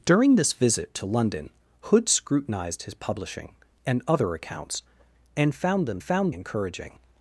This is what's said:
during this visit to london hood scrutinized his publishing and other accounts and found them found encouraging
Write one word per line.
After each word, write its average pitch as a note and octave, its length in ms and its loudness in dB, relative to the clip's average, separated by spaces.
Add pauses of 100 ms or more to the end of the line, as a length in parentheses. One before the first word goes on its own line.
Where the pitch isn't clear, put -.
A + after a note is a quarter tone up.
during B3+ 300 6
this F3 200 4
visit - 420 0
to - 100 -6
london G2+ 460 -2 (320)
hood A3+ 260 4
scrutinized G2+ 760 -2
his E2 120 -12
publishing - 580 -8 (320)
and B2 220 0
other B2 260 2
accounts D#2+ 500 -10 (520)
and D3 180 2
found F#3 340 -2
them F#2+ 140 -6
found F#3 340 -2
encouraging F2+ 680 -8 (220)